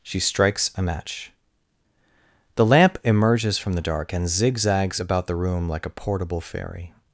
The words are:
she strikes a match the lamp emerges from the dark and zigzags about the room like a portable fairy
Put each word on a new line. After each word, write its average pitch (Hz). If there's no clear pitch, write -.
she -
strikes -
a 92
match -
the 117
lamp 156
emerges 110
from -
the 87
dark 78
and 87
zigzags 101
about 92
the 87
room 87
like 80
a -
portable 87
fairy 87